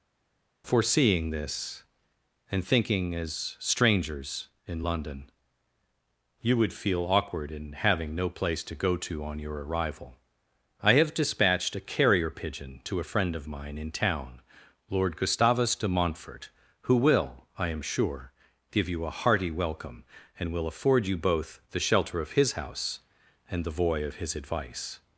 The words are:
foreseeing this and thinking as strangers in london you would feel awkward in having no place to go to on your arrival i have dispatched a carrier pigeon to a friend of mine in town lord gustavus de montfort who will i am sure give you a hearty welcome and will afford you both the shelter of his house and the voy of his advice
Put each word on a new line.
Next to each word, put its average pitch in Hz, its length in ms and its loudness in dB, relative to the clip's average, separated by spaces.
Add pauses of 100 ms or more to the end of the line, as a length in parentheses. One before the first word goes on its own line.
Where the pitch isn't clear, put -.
(640)
foreseeing 107 640 4
this - 540 -6 (640)
and 95 160 -2
thinking 98 480 2
as 82 460 -6
strangers 80 880 0 (180)
in 82 180 -6
london 78 480 -4 (1080)
you 120 160 2
would 113 160 4
feel 90 320 0
awkward 87 480 0
in 76 220 -10
having 80 420 0
no 90 140 0
place 85 340 -2
to - 120 -10
go 90 200 2
to 78 300 -6
on 76 140 -6
your 76 160 -6 (100)
arrival 78 500 -4 (680)
i 104 120 6
have 147 200 4
dispatched 95 600 2
a 98 60 -4
carrier 98 480 4
pigeon 73 560 -8
to 90 160 -2
a - 80 -8
friend 92 260 0
of 76 100 -6
mine 73 320 -8
in 78 140 -6
town 71 480 -2 (500)
lord 92 280 0
gustavus 117 580 2
de 104 140 -2
montfort 87 600 -2 (340)
who 127 120 4
will 107 520 2 (100)
i 90 100 -2
am 80 140 -4
sure 71 500 -4 (400)
give 95 160 2
you 82 160 -4
a 80 140 -6
hearty 95 340 4
welcome 80 540 -4 (340)
and 85 140 -2
will 82 140 -2
afford 127 400 2
you 95 100 0
both 82 420 0 (120)
the - 140 -2
shelter 90 360 2
of - 180 0
his 135 140 2
house - 480 -8 (500)
and 87 140 -2
the 78 120 -4
voy 82 280 2
of 73 100 -6
his 82 180 -6
advice - 680 -6 (160)